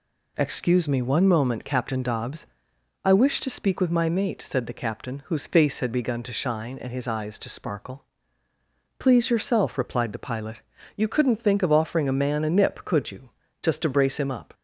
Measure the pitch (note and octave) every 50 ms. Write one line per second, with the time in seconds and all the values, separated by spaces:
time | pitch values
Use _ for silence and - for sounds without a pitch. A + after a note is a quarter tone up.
0 | _ _ _ _ _ _ _ - C#3+ - - - - E3+ F3 F#3 D#3+ D3 C#3 C3
1 | B2 B2 C3+ E3 F#3+ G3 F3+ D#3 C3+ B2 A#2+ G#2 - - C#3 B2+ - - C3+ C3
2 | B2 B2 A#2 A2+ A2 B2+ D3 D#3+ - _ _ _ _ _ _ _ _ _ _ _
3 | - F#3+ F#3+ G3 B3+ C#4+ - - - C4 - - - G3+ F#3 - F#3 D#3+ E3+ E3+
4 | E3 E3 E3+ F#3 G3+ F#3+ - - - - - C3 A#2 G#2+ A#2 - - A2+ A2 _
5 | - B2+ C3 C#3+ - - D#3+ C#3+ - - - E3+ D#3 C#3+ - - C3+ A#2+ A#2 B2+
6 | A2+ C3 A#2+ A#2+ A2+ - A2+ - - C3 A2+ A2 A2 A#2+ C3+ C3 - A#2+ A#2+ B2+
7 | A#2 B2 A2+ A2 G#2+ G#2+ G#2 - - A2+ - - - A2+ G#2 G2+ _ - C3 C#3
8 | _ _ _ _ _ _ _ _ _ _ _ _ _ _ _ _ _ _ _ _
9 | - C4 B3+ B3 A#3 - A#3+ A3 - - B3 A3 E3+ B2 - - B2 - - B2
10 | A#2 A2 G2+ A#2 - - A#2+ A2 G#2+ G#2+ A2 - _ _ _ _ - - _ -
11 | G#3+ A3 - - C#4+ C4+ A3+ - - G#3 G3 G3 - D#3 D3+ D3+ D#3+ - - E3
12 | D3 C3+ C3+ C3+ C#3 C#3+ D3 D3+ D#3 D#3 E3+ G3 G3+ - - - - - F#3 D3
13 | - - G2 - C3 A#2+ _ _ _ _ _ _ - D#3+ D3 - - D3+ A#2+ C#3+
14 | C3+ C3+ - - C#3 C#3 C3 G2+ D#2+ _ - _